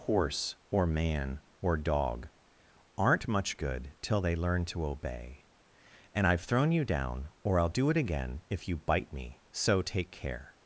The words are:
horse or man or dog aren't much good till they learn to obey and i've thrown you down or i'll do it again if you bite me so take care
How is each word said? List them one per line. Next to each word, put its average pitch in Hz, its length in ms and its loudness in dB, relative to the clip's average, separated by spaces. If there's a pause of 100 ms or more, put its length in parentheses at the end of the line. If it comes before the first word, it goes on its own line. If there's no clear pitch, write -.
horse 95 500 0 (160)
or 92 160 2
man 78 540 0 (200)
or 85 160 2
dog 71 500 0 (720)
aren't 120 300 2
much 101 300 0
good 67 340 -4 (100)
till 107 180 0
they 85 160 2
learn 87 300 0
to 85 200 -6
obey 64 600 -8 (680)
and 101 140 2
i've 87 140 4
thrown 139 320 2
you 165 120 2
down 67 440 -2 (160)
or 92 160 4
i'll 85 100 4
do 131 200 2
it 160 80 2
again 71 520 -2
if - 180 -4
you 85 100 -2
bite 78 360 0
me 64 280 -10 (100)
so 98 300 2
take 92 320 -2
care 64 440 -10 (100)